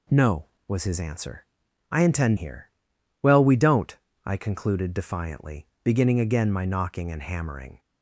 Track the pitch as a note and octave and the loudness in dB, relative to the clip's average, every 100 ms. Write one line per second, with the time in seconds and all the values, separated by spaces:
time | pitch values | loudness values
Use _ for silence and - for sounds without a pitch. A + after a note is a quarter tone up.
0 | _ C#3 B2+ D#2+ - _ - F#2+ G2 F2 | _ 4 4 0 -6 _ -6 -4 -4 -4
1 | D#2+ D2+ - - _ _ _ _ _ D3+ | -6 -8 -10 -14 _ _ _ _ _ 2
2 | F3 C#3+ A#2+ G#2 D#2 B1 - _ _ _ | 2 4 2 0 -4 -14 -20 _ _ _
3 | _ _ C#3 C#3+ C#3 B2+ D#3 C3 - - | _ _ 4 6 6 4 4 2 -2 -14
4 | _ _ - G2 G#2+ G2 G#2+ G2 F#2 F#2+ | _ _ -8 -6 -6 -4 -2 -2 -2 -4
5 | - F2+ E2 C#2+ D2+ D2 - _ A#2+ A#2 | -6 -8 -8 -10 -12 -14 -16 _ 0 2
6 | B2+ A#2+ A2 A#2+ G#2+ F#2+ F#2 F#2+ F2 - | 2 2 0 0 0 0 -2 -2 -4 -6
7 | E2+ D#2+ D2 F2 E2 C#2 C2 - _ _ | -8 -8 -8 -8 -8 -10 -14 -20 _ _